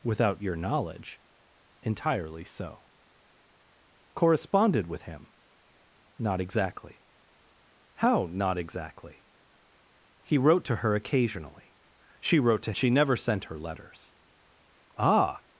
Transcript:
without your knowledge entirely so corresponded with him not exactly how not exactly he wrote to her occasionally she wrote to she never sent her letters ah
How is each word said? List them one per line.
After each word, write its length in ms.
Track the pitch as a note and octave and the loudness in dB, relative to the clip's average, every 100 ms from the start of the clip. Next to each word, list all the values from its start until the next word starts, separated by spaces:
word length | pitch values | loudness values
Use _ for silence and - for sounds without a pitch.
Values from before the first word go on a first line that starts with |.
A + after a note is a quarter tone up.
without 380 | B2 G#2+ A2 F2 | -2 2 2 2
your 140 | G2+ | -4
knowledge 640 | E2 F#2 C#3+ F2 - - - _ _ _ _ _ _ | -4 -2 -2 -4 -10 -16 -20 _ _ _ _ _ _
entirely 640 | A#2 G#2+ D#3 A#2 D#2+ D#2+ | -4 -2 -2 -2 -4 -10
so 440 | - - F2 - _ _ _ _ _ _ _ _ _ _ _ _ _ | -12 -10 -10 -12 _ _ _ _ _ _ _ _ _ _ _ _ _
corresponded 760 | - E3 D#3 - G3 G#3 C3 E2 | 0 4 4 2 2 4 2 -2
with 160 | E2 | -8
him 300 | - D#2 - _ _ _ _ _ _ _ _ - | -10 -14 -16 _ _ _ _ _ _ _ _ -6
not 240 | A2 F#2 | -2 -2
exactly 600 | F#2 A2 F#2+ - E2 - _ _ _ _ _ _ _ _ _ | -2 -2 -2 -6 -18 -20 _ _ _ _ _ _ _ _ _
how 300 | - A#3+ A3 | 0 2 2
not 320 | F2+ F#2 F#2+ F2+ | 0 0 0 0
exactly 680 | E2 F2+ D#2+ - E2 - _ _ _ _ _ _ _ _ _ _ | -4 -8 -10 -14 -18 -18 _ _ _ _ _ _ _ _ _ _
he 160 | - C#3+ | -2 4
wrote 280 | C#3 F#3 | 6 4
to 120 | - A#2 | 2 0
her 180 | A2+ | 2
occasionally 800 | G#2 - C3+ A#2 - D2+ - - _ _ _ _ _ | 0 0 0 0 -2 -12 -16 -20 _ _ _ _ _
she 200 | - D#3+ | 0 2
wrote 220 | A#2+ A2 | 4 2
to 80 | - G2+ | -2 0
she 140 | B2 | 2
never 260 | C3 D3 A#2+ | 4 2 2
sent 280 | - G2+ | 0 -2
her 140 | - D#2 | -4 -10
letters 520 | D#2+ E2 - - - _ _ _ _ _ _ _ _ - | -10 -12 -16 -20 -20 _ _ _ _ _ _ _ _ 0
ah 460 | A#2 G3+ F2+ C2+ _ | 2 4 2 -4 _